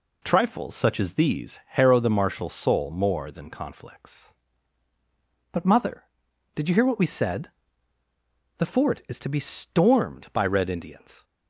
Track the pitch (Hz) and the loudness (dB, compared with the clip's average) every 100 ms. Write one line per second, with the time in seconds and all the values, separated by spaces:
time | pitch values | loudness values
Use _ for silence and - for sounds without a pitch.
0 | _ _ - 185 233 - 67 - 117 - | _ _ 0 2 2 -6 -10 -2 -2 0
1 | 92 - 165 80 55 - _ - 131 123 | -2 0 0 0 -8 -16 _ 2 4 4
2 | 117 107 98 - 85 - - 95 71 82 | 2 2 0 -2 -8 -4 -2 -2 -2 -2
3 | 101 82 71 76 73 - 73 - - - | -2 -2 -6 -12 -16 -12 -14 -14 -20 -20
4 | - - - _ _ _ _ _ _ _ | -20 -20 -20 _ _ _ _ _ _ _
5 | _ _ _ _ _ 175 185 226 - - | _ _ _ _ _ -2 2 2 2 -10
6 | _ _ _ _ _ - 156 185 254 233 | _ _ _ _ _ -6 0 2 2 0
7 | 175 - 104 90 - _ _ _ _ _ | -2 0 -2 -2 -8 _ _ _ _ _
8 | _ _ _ _ _ _ 165 247 285 - | _ _ _ _ _ _ -2 0 0 -2
9 | - 123 139 143 - - - - 190 254 | -6 -8 -4 -6 -6 -10 -2 4 6 4
10 | 98 69 - 113 98 95 90 87 82 - | 2 -8 -6 -2 2 2 2 -4 -8 -18
11 | - - _ _ | -20 -20 _ _